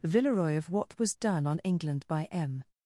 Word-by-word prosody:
Villeroy 180 - +3
of 155 +2 -4
what 205 +2 -2
was 225 -4 +2
done 185 -10 0
on 150 +3 0
England 165 -7 -1
by 155 -1 0
M. 135 -7 -3
165 Hz, 190 wpm, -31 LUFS, 150-200 Hz, -, Villeroy